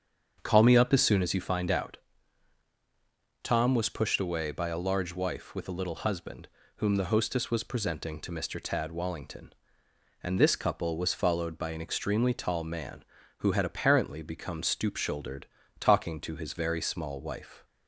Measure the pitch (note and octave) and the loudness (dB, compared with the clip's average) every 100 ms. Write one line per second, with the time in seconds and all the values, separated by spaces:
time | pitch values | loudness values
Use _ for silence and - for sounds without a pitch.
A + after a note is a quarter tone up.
0 | _ _ _ _ - G#2+ A#2 B2 B2 C3 | _ _ _ _ 4 8 10 8 6 4
1 | - G2+ F2+ F#2+ - F2+ F2+ E2 - - | 4 4 4 -2 -2 -2 0 0 -2 -14
2 | _ _ _ _ _ _ _ _ _ _ | _ _ _ _ _ _ _ _ _ _
3 | _ _ _ _ - A#2 B2 B2 G#2+ - | _ _ _ _ 0 2 4 2 0 -2
4 | A2 - F2+ E2 D#2 D2+ E2+ E2+ F#2 G2 | -2 0 0 -2 -2 -2 -2 -2 0 0
5 | F2 E2+ F#2 C#2+ - G2 F#2 F2+ F2+ E2 | -2 -2 -2 -4 -8 -8 -6 -4 -4 -2
6 | A2 F#2 - - - _ _ _ G#2+ G2+ | -2 -2 -8 -14 -16 _ _ _ 2 2
7 | F2+ G#2+ - B2+ - A#2 - A#2 G2 E2 | 2 2 2 -4 -2 -4 -4 -4 -4 -4
8 | E2 D#2 - E2 - E2+ - E2 D#2+ E2 | -6 -8 -6 -6 -6 -8 -4 -4 -4 -4
9 | F2+ E2+ C#2 - - _ _ _ _ _ | -4 -4 -8 -14 -16 _ _ _ _ _
10 | _ _ - F#2 D#3 - F2 - E2+ D#2+ | _ _ -4 2 2 4 -2 -2 -2 -2
11 | F2 - F2+ E2+ E2+ D#2 E2 D#2+ D#2+ - | -2 0 0 0 -2 -6 -6 -6 -6 -4
12 | G2+ G#2+ B2 B2 - E2+ D#2+ E2 B1+ - | 0 0 0 0 -2 -2 -2 -6 -8 -12
13 | - - - _ G#2 F#2+ F2+ - C#3 C#3+ | -18 -20 -20 _ 0 2 -2 0 4 4
14 | - D2+ D#2+ E2 - E2 - - G#2+ - | 2 -6 -8 -6 -6 -4 -4 0 -2 -2
15 | - D2 C2 C2+ - _ _ - - G2+ | -4 -4 -6 -10 -12 _ _ -2 4 4
16 | - D#2+ - D#2+ D#2+ - E2 E2 - - | 4 -6 -6 -6 -6 -4 -2 -2 -4 -4
17 | D2+ C#2 D2+ C2+ - - _ _ | -6 -6 -6 -8 -12 -20 _ _